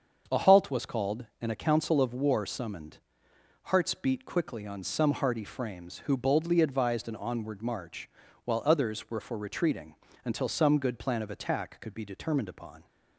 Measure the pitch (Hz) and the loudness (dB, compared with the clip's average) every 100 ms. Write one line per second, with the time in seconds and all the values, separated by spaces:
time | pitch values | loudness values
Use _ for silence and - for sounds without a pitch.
0 | _ _ _ 127 - 196 - 127 - 117 | _ _ _ 4 8 8 8 -4 -2 -2
1 | 98 113 123 _ 113 113 - 156 - 151 | -2 -4 -8 _ -4 -2 2 2 4 2
2 | 127 123 143 120 101 - 113 95 76 - | 2 2 0 0 -2 -6 -6 -8 -10 -16
3 | _ _ _ _ _ _ - 185 170 - | _ _ _ _ _ _ 0 2 2 -2
4 | 131 131 - 175 - 113 104 101 90 - | 0 0 -2 -4 -4 -8 -6 -8 -6 0
5 | 151 135 131 117 101 - 113 90 87 - | 2 2 0 -2 -6 -8 -8 -8 -12 -10
6 | - 135 131 147 165 170 156 131 123 120 | -2 0 2 2 4 2 4 2 0 -2
7 | - 107 104 120 107 101 117 107 85 - | -4 -6 -4 -2 -4 -6 -4 -4 -8 -14
8 | - - - _ - 113 139 160 113 107 | -16 -20 -20 _ -2 0 4 4 2 -4
9 | - 113 - 110 104 - 165 104 78 - | -6 -6 -4 -6 -6 0 0 0 -8 -20
10 | _ - 123 113 123 - 151 147 131 120 | _ -10 -6 -4 -4 2 4 4 2 -2
11 | - 117 107 98 - 131 92 - 110 104 | -2 -2 -4 -6 -4 -4 -4 -10 -12 -10
12 | 101 98 - 147 95 - 80 80 - _ | -10 -8 -2 0 -2 -8 -16 -16 -20 _
13 | _ | _